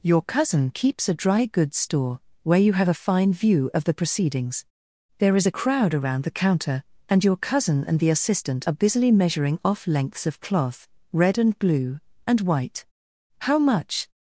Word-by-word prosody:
Your 170 -2 +3
cousin 170 - 0
keeps 265 - -1
a 190 - +2
dry 195 +8 +1
goods 165 - -1
store, 130 -4 -2 0.2
where 170 +2 +3
you 205 +2 +5
have 190 -1 +2
a 185 +3 0
fine 195 +1 +3
view 175 -8 +2
of 160 - -1
the 165 - 0
proceedings. 150 -7 -2 0.5
There 195 -1 +4
is 195 0 +3
a 195 - +3
crowd 240 - 0
around 135 -2 -2
the 165 - -5
counter, 155 -8 0 0.3
and 195 0 +3
your 190 -2 +4
cousin 180 - 0
and 160 - +1
the 165 0 +2
assistant 155 - -1
are 165 - +1
busily 225 +9 +2
measuring 165 -5 +2
off 200 0 -1
lengths 145 0 -2
of 155 - -4
cloth, 150 -11 -3 0.2
red, 180 +6 +2
and 225 -2 +3
blue, 145 -6 -1 0.3
and 240 -2 +3
white. 160 -9 -2 0.6
"How 290 - +2
much 265 - 0
175 Hz, 180 wpm, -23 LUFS, 145-200 Hz, 0.6 s, you